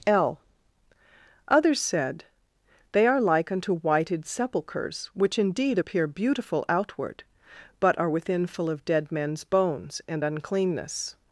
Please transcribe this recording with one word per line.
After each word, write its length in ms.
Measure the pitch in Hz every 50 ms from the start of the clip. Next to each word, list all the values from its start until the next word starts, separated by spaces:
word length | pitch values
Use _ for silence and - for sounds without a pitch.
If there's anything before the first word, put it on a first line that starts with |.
| -
L. 360 | 208 208 196 165 123 156 _ _ _ _ _ _ _ _ _ _ _ _ _ _ _ _ _ - _ _ _ _
Others 320 | - - 302 311 330 285 -
said, 460 | - - - 165 135 131 - 165 - _ _ _ _ _ _ _ _ _ _ _ _ _
"They 160 | - 202 220
are 140 | 240 269 277
like 300 | 233 185 160 160 165 -
unto 260 | 196 190 180 - 185
whited 480 | 165 165 160 151 156 160 - 185 160 156
sepulchres, 840 | - - - 240 247 - 180 - - - - - - - - - - _
which 260 | 185 196 190 - 233
indeed 400 | 202 190 180 - 269 277 247
appear 300 | 185 165 - - 180 160
beautiful 580 | 151 147 - 208 254 285 - - - 170 151 -
outward, 560 | - 170 180 208 - - - 135 - - - - _ _ _ _ - - - - - _ _
but 200 | 190 185 - -
are 100 | 170 170
within 380 | 151 165 - - 185 175 180
full 240 | 170 - - 170 160
of 120 | 156 147 _
dead 260 | - 165 156 156 147
men's 320 | 160 151 147 147 156 156 -
bones 580 | _ 190 190 190 180 147 - - 147 - - -
and 180 | - 165 151 147
uncleanness." 960 | 151 151 151 147 - 196 196 190 185 165 113 - - - - - - - _ _ _